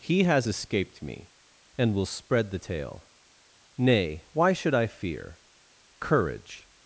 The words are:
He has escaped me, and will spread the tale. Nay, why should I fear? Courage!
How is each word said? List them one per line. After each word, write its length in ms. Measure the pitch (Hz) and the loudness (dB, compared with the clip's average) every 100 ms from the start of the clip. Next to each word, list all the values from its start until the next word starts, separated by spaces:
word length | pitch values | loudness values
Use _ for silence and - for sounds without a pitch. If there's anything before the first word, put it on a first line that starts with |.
He 200 | - 180 | 2 2
has 240 | 180 147 113 | 4 2 2
escaped 560 | 104 - 104 90 - | -4 -2 -2 -2 -8
me, 320 | 71 55 92 _ _ _ _ - | -12 -12 -16 _ _ _ _ -2
and 160 | 117 | 0
will 120 | 98 95 | 2 -2
spread 460 | - - 123 104 | -6 -2 0 0
the 60 | |
tale. 540 | 95 - 85 64 - _ _ _ _ _ _ _ - | -6 -6 -6 -6 -12 _ _ _ _ _ _ _ 0
Nay, 480 | 127 113 85 78 - | 2 4 2 -6 -6
why 200 | 151 175 | 0 2
should 220 | 180 165 | 2 0
I 100 | 131 | 2
fear? 560 | 113 - 92 64 50 - _ _ _ _ _ _ | 0 -4 -6 -6 -10 -18 _ _ _ _ _ _
Courage! 680 | - 147 82 58 - - - _ | 0 2 2 -4 -14 -20 -20 _